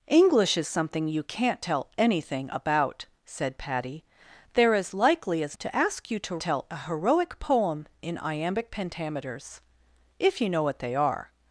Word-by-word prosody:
"English 300 Hz, -, +7 dB
is 160 Hz, -2 st, -1 dB
something 160 Hz, -2 st, -2 dB
you 155 Hz, 0 st, -1 dB
can't 235 Hz, +11 st, -1 dB
tell -, -, -2 dB
anything 155 Hz, -, +1 dB
about," 150 Hz, -3 st, 0 dB, 0.2 s
said 135 Hz, -5 st, -5 dB
Patty. 130 Hz, +3 st, -5 dB, 0.5 s
"They're 235 Hz, -2 st, +7 dB
as 195 Hz, -4 st, 0 dB
likely 200 Hz, -, +3 dB
as 145 Hz, -, -8 dB
to -, -, -7 dB
ask 415 Hz, -10 st, 0 dB
you 220 Hz, -, -1 dB
to 180 Hz, -3 st, -6 dB
tell 165 Hz, -1 st, -2 dB
a 165 Hz, -, -8 dB
heroic 230 Hz, -, 0 dB
poem 190 Hz, -, +1 dB
in 170 Hz, 0 st, -6 dB
iambic 170 Hz, +9 st, -3 dB
pentameters, 155 Hz, -, -7 dB, 0.6 s
if 385 Hz, -6 st, +3 dB
you 230 Hz, -, +2 dB
know 165 Hz, -4 st, +1 dB
what 140 Hz, -3 st, -1 dB
they 125 Hz, -1 st, -5 dB
are. 145 Hz, -, 0 dB
165 Hz, 160 wpm, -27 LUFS, 150-225 Hz, 0.6 s, English